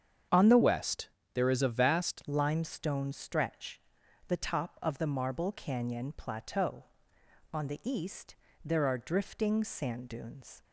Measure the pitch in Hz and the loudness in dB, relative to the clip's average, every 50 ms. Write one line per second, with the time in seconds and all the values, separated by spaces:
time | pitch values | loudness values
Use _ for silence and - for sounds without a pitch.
0 | _ _ _ _ _ _ - 180 196 220 240 247 170 117 90 85 - - - - | _ _ _ _ _ _ 6 8 8 10 10 10 8 6 4 4 -2 -6 -6 -8
1 | - - _ _ _ _ _ 123 123 131 131 123 135 123 113 120 123 135 156 175 | -10 -16 _ _ _ _ _ 2 4 4 4 4 2 0 2 4 4 4 4 2
2 | 175 - - - - - 143 147 143 147 156 160 165 - - - - 151 143 139 | -2 -4 -8 -10 -8 -2 0 0 2 2 0 -2 -2 -6 -10 -6 -4 -2 -2 0
3 | 139 139 139 - - - - 160 131 107 - _ - - - _ _ _ _ _ | -2 -4 -6 -8 -12 -4 0 0 0 0 -4 _ -14 -14 -14 _ _ _ _ _
4 | _ _ _ _ - - 175 - - - - 151 160 185 _ - - 160 143 - | _ _ _ _ -4 -4 -4 -2 -2 -2 -2 -2 -2 -4 _ -4 -4 -4 -2 0
5 | 165 151 143 135 127 131 127 147 170 196 208 - - 147 131 123 120 120 120 117 | -2 -2 0 0 -2 -2 -2 -2 -4 -4 -4 -6 -6 -4 -2 -2 -2 -2 -4 -4
6 | 123 143 - - - - 110 113 - - - 196 185 135 - - - _ _ _ | -6 -8 -8 -8 -8 -6 -8 -8 -8 -4 -2 0 0 0 -2 -8 -20 _ _ _
7 | _ _ _ _ _ - - - - _ - 156 147 131 143 - - 240 277 202 | _ _ _ _ _ -20 -20 -20 -16 _ -6 -6 -4 -4 -6 -6 -6 -4 -4 -4
8 | 156 170 - - - - - _ _ _ _ _ - 147 165 160 147 135 127 123 | -4 -6 -8 -12 -18 -20 -20 _ _ _ _ _ -4 -2 0 2 2 2 0 -2
9 | - - 160 196 196 - - - 220 208 214 220 214 - - - 151 123 117 123 | -4 -2 -2 -2 -2 -2 -6 -4 -2 0 0 0 -2 -4 -6 -6 -4 -4 -4 -6
10 | 127 123 117 117 127 117 127 139 - - - - _ _ | -8 -10 -10 -10 -10 -10 -12 -14 -16 -18 -20 -20 _ _